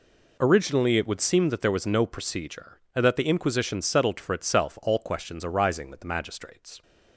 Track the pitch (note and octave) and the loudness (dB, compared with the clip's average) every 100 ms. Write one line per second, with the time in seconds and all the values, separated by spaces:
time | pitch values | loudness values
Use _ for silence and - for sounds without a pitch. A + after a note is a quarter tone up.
0 | _ _ _ _ B2+ G3+ - C#3 B2 A2+ | _ _ _ _ 4 4 4 2 4 2
1 | G#2 G2+ - F3+ E3+ A#2 G#2+ F#2+ G2+ G#2+ | 0 -4 0 2 2 0 0 0 2 2
2 | A2+ - - G2 D2+ - - - _ C3 | 2 -2 -8 -8 -8 -14 -18 -20 _ 2
3 | B2 - C#3 E3+ D3 A#2+ A#2 G2 - C#3+ | 2 4 0 0 0 0 -2 -4 0 2
4 | B2 F#2+ - F2+ - A2 D2 - - A2 | 2 -2 -6 -6 2 2 0 -4 -2 -2
5 | - E2+ - E2+ E2+ F#2+ G2 E2 C2+ C#2 | -2 -8 -8 -8 -4 2 0 0 -10 -12
6 | F2 E2+ - - - - - - _ _ | -6 -6 -6 -14 -16 -20 -20 -20 _ _
7 | _ | _